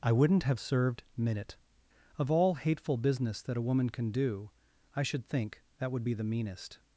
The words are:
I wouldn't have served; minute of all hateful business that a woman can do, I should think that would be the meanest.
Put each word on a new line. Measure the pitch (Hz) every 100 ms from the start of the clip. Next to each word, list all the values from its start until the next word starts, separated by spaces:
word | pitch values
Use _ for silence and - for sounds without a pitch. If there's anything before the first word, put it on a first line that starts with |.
I | 120
wouldn't | 117 151 190
have | 131 120
served; | - 127 127 120 _ -
minute | 117 107 - - _ _ _ _ _ -
of | 139
all | 160 185
hateful | 147 156 156 - 123
business | 131 127 120 104
that | - 120
a |
woman | 117 131 123
can | - 117
do, | 110 135 98 107 _ _ _ _
I | -
should | 139 139
think | - 135 107 - _ _
that | 131
would | 127
be | 113
the | 110
meanest. | 110 113 107 90 - - _